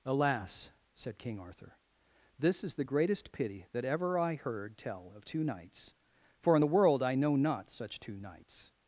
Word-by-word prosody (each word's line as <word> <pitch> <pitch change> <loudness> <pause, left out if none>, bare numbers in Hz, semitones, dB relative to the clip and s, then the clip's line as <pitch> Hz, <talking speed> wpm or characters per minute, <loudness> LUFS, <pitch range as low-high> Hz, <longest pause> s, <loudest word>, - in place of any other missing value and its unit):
Alas, 130 -8 0 0.2
said - - -10
King 115 -5 -8
Arthur, 90 -1 -18 0.6
this 170 +5 +2
is - - -3
the 145 - -2
greatest 155 +9 +1
pity 100 -4 -5
that 120 +1 -3
ever 175 +7 0
I 170 -2 +1
heard 110 -6 -7
tell 90 -1 -9
of 105 -1 -21
two 160 0 -2
knights, 95 - -7 0.5
for 170 -2 +6
in 150 - +6
the 150 - +6
world 150 -5 +6
I 130 +1 +2
know 145 +1 +3
not 145 +2 +1
such 110 -2 -8
two 110 - -11
knights. 95 -5 -14
130 Hz, 185 wpm, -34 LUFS, 105-155 Hz, 0.6 s, for